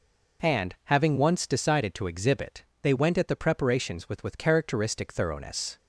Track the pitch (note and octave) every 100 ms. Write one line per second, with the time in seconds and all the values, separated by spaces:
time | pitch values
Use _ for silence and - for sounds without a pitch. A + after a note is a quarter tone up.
0 | _ _ _ _ E3 B2 F2+ - - C#3+
1 | D#3 C3+ D3+ F3+ - C3 - D3+ G#2+ -
2 | F#2 E2+ A2 C#3 - - _ _ D3 C3
3 | D#3 F3+ E3+ C#3 E3 E3 C3 B2+ - E2+
4 | - G#2 G#2 - E3 D#3+ - A2+ A2 -
5 | G2+ - F2+ D2 C2+ - - -